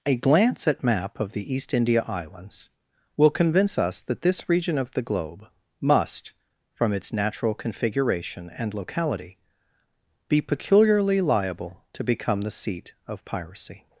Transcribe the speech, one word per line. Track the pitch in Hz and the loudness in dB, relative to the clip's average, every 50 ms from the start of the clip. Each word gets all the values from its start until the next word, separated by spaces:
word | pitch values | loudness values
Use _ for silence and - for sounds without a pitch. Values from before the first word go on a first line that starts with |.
| _ | _
A | 143 135 | 0 -2
glance | 120 - 139 139 180 220 247 - - - | 2 4 4 6 6 4 2 2 2 0
at | 160 139 - - | 0 0 2 0
map | 123 113 90 90 101 _ - | 0 2 0 -2 -6 _ -4
of | 107 98 - | -6 -4 -4
the | 104 98 - 131 | -8 -6 -4 -4
East | 135 - - - | -4 -2 -2 0
India | 123 120 117 117 113 - | 0 2 4 2 2 0
Islands | - 104 90 82 80 - - 95 104 - - - - _ _ _ _ _ _ _ _ _ | 0 -6 -6 -6 -8 -12 -14 -12 -10 -8 -10 -10 -10 _ _ _ _ _ _ _ _ _
will | - 147 151 | 4 4 4
convince | 151 - 170 165 156 185 202 202 - | 6 4 2 4 4 2 2 2 0
us | - 92 90 92 - | 0 0 0 -2 -4
that | - - 123 - - | -4 -4 -6 0 0
this | 175 185 - - - | 0 0 0 0 0
region | 170 180 170 180 160 139 | 0 0 0 0 -2 -2
of | 127 - | -2 -2
the | - 131 117 | -4 -6 -2
globe | - 107 92 82 78 85 95 - - _ _ _ _ _ _ | -2 -2 -2 -2 -6 -10 -16 -18 -20 _ _ _ _ _ _
must, | - 143 147 110 82 - - - _ - _ _ _ _ _ _ _ _ | 2 4 4 4 4 0 -4 -6 _ -10 _ _ _ _ _ _ _ _
from | _ - 117 107 | _ -2 0 0
its | 104 98 - - - | 0 -2 -2 -2 -2
natural | 104 101 107 - - - 113 104 | 0 -2 -2 -2 -2 -2 -2 -2
configuration | - - 120 101 - - 113 104 135 135 123 98 87 87 - - - 87 87 - | -2 -6 -6 -4 -2 -2 0 0 0 0 0 0 -2 -4 -8 -10 -10 -12 -12 -8
and | - 117 107 104 | -6 -6 -4 -4
locality; | 104 90 - - 170 170 156 110 82 90 90 - _ _ _ _ _ _ _ _ _ _ _ _ _ _ _ _ _ _ | -6 -8 -6 -4 -4 -2 -2 -2 -4 -6 -12 -18 _ _ _ _ _ _ _ _ _ _ _ _ _ _ _ _ _ _
be | _ 151 151 | _ 0 0
peculiarly | - - 156 - - - 196 208 220 220 208 208 196 196 196 196 | 0 -2 -4 -4 2 4 6 6 6 6 4 2 2 2 0 0
liable | 185 156 120 104 95 95 90 - 90 87 90 - _ _ - | 2 2 2 2 2 0 -4 -6 -8 -10 -10 -16 _ _ -10
to | - 113 | -4 0
become | 117 120 - - - 104 101 | 0 0 0 0 -2 0 0
the | 101 107 | -2 -4
seat | - - - 107 92 87 _ - _ _ _ | -4 -4 -4 -4 -6 -8 _ -16 _ _ _
of | - 107 - _ | -10 -10 -10 _
piracy. | - - 92 85 82 92 - - - 104 - _ _ _ _ | -6 -6 -6 -6 -8 -10 -8 -8 -8 -10 -12 _ _ _ _